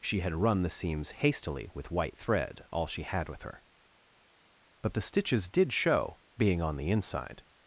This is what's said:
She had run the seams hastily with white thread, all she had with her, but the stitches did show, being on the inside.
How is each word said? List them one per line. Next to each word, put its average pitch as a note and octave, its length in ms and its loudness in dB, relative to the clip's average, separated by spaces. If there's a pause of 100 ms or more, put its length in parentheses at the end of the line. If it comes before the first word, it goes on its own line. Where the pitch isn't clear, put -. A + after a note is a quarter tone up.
She - 180 0
had F2 140 0
run F#2+ 300 2
the F2 60 0
seams D#2 420 -2
hastily D2+ 600 -2
with - 180 -10
white E2+ 260 -2
thread, - 540 0
all E2 160 -2
she - 160 -8
had E2+ 260 -4
with C#2+ 140 -12
her, - 180 -14 (1200)
but G#2+ 120 -2
the A2 80 0
stitches A#2+ 460 2
did F3+ 260 2
show, - 460 2 (180)
being F#2 240 4
on D#2 140 0
the D2 160 0
inside. - 500 0 (240)